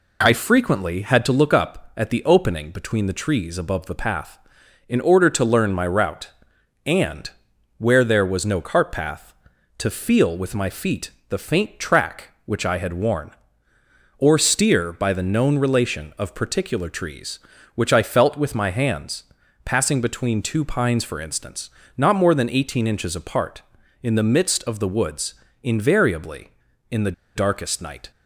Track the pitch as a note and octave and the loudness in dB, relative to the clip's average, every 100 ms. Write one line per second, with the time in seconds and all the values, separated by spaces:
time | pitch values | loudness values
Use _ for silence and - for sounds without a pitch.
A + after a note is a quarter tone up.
0 | _ _ A#2 A#2 - B3 B3 A2+ F2 F2+ | _ _ 2 2 4 2 4 -2 -2 -4
1 | G#2 B2 A#2 C3 D3 C#3 D#2+ - - - | 2 2 4 2 4 2 0 -10 -16 -6
2 | A2 A#2 - F#3 F3+ D#2 D2+ F2+ - A2+ | -4 -2 4 4 4 -4 -8 -12 -6 -2
3 | G2 F2+ - C#3+ E2 F2 E2 F#2+ - F2 | -2 -4 -2 -2 -2 -8 -4 -4 -4 -6
4 | A2+ F2 - - _ _ _ _ _ B2 | -4 -6 -8 -20 _ _ _ _ _ -2
5 | E3 F#3 E3+ - A#2 A#2 G#2+ F#2 F2+ F#2+ | 4 6 4 2 2 2 2 0 0 0
6 | F2+ - - _ _ _ _ _ - F3+ | 0 -4 -20 _ _ _ _ _ -2 0
7 | G2+ D2 - _ _ _ _ _ A2+ B2+ | 0 -4 -16 _ _ _ _ _ 4 4
8 | A#2 G#2+ F#2+ F#2 G#2 F#2 - E3+ - - | 6 4 4 0 -2 -4 0 0 0 -4
9 | D#2 - - _ _ _ _ - A2 - | -8 -10 -18 _ _ _ _ -6 -6 -4
10 | - A#3 G#2+ E2+ F#2 G#2+ F#2+ - F#3+ C3 | 0 4 4 0 -6 -4 -4 -4 -6 -6
11 | - _ _ G2 - D#3+ G#3+ - - E3 | -8 _ _ -8 0 -2 -2 -8 0 2
12 | F2+ - - _ - G#2 F2+ F2 F#2 E2+ | 0 -10 -20 _ -6 -4 -2 -2 -4 -2
13 | A2 F2+ D2 _ _ _ _ _ _ _ | -2 -2 -6 _ _ _ _ _ _ _
14 | _ _ C#3 D#3 - - G#3+ B2+ E2+ E2+ | _ _ 4 4 2 2 4 2 0 -2
15 | G2 F#2 F#2 G#2+ C3+ C#3+ C3+ C3 A#2+ D2+ | -2 0 0 2 2 2 2 2 0 -4
16 | D2+ - G2+ - G#2+ - F3+ G#2+ E2+ - | -12 -8 -8 -6 -4 -4 -4 -6 -6 -8
17 | E2 C2+ - - _ - - - A#2 A#2+ | -10 -10 -14 -14 _ -20 -14 -4 2 2
18 | G#2 B2 C#3 C#3+ D3 A2+ G2+ G2 B2+ D2+ | 4 4 4 2 -4 -2 -2 -2 -2 -4
19 | C#2+ - _ _ _ _ - B2+ - C#3 | -8 -14 _ _ _ _ -2 -2 0 0
20 | A#2 - B2 A2 - D#3 D3 - B2 A#2 | -2 -2 -2 -2 -2 -4 -4 -2 0 0
21 | - D2+ D#2 - - - - _ - - | -2 -10 -8 -10 -10 -14 -16 _ -16 0
22 | D3 G3+ F3 D3+ A#2+ C3 C3+ C3 A2+ G#2 | 2 4 4 4 2 -2 -2 -2 -2 -2
23 | F2+ E2+ - C3 F2+ - _ _ _ _ | -4 -8 -4 -4 -4 -10 _ _ _ _
24 | A#2+ A2 A2 C#3 F#3 - - G#2+ G2+ G#2 | 0 2 4 2 2 -2 -4 -4 -2 0
25 | E2 D2+ - - _ _ B2 A2+ A2+ G#3 | -2 -4 -10 -12 _ _ -4 0 2 4
26 | D#3 D#2+ D#2 C#2 - _ _ _ _ A2+ | 2 0 -8 -14 -18 _ _ _ _ -2
27 | G2+ F2 _ - G2+ G2 D#2+ - D#2+ C#2 | -2 -4 _ -2 -2 -2 -6 -8 -8 -14
28 | - _ | -20 _